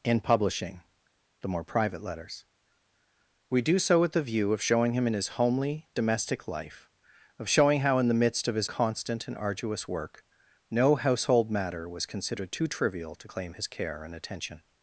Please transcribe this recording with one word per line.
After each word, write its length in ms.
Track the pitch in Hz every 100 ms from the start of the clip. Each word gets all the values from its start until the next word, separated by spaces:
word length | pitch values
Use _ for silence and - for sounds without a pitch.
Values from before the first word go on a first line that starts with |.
In 160 | 117 117
publishing 640 | - 113 101 - 87 90 _ _ _ _ _ _
the 60 | 98
more 160 | 90
private 380 | 80 117 107 98
letters, 440 | 101 82 80 - _ _ _ _ _ _ _ _ _ _ _
we 100 | 127
do 160 | 123 185
so 220 | - 170
with 140 | 170
the 100 | 165
view 280 | 135 113 101
of 100 | 107
showing 320 | - 117 120
him 120 | 120
in 80 | 120
his 240 | 107 - -
homely, 500 | 120 127 139 156 -
domestic 540 | - 113 113 - 127 -
life 420 | 78 78 - _ _ _ - _ -
of 100 | 110
showing 340 | - 143 147
how 180 | 139 131
in 80 | 120
the 80 |
midst 320 | 117 120 - -
of 80 |
his 140 | 110
constant 640 | 104 - 113 113 - 113 -
and 100 | 113
arduous 500 | 104 98 113 104 -
work, 380 | 87 78 - _ _ _ _ _
no 260 | 113 135 143
household 540 | 139 123 - 123 110
matter 380 | 104 92 85 85
was 180 | 87 -
considered 460 | 104 - 110 95
too 160 | - 160
trivial 480 | - 120 92 80 78
to 120 |
claim 300 | - - 90
his 120 | 87 -
care 360 | - 85 76
and 120 | 78
attention. 480 | 82 - 92 - 80 _ _